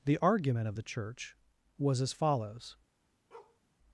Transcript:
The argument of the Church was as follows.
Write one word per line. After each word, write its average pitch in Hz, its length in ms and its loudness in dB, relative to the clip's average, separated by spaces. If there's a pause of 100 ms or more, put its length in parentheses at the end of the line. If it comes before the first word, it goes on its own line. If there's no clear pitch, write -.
The 147 160 4
argument 139 460 2
of 107 100 -6
the 110 80 -8
Church - 540 -10 (420)
was 139 220 2
as 131 120 -2
follows. 120 640 -2 (1160)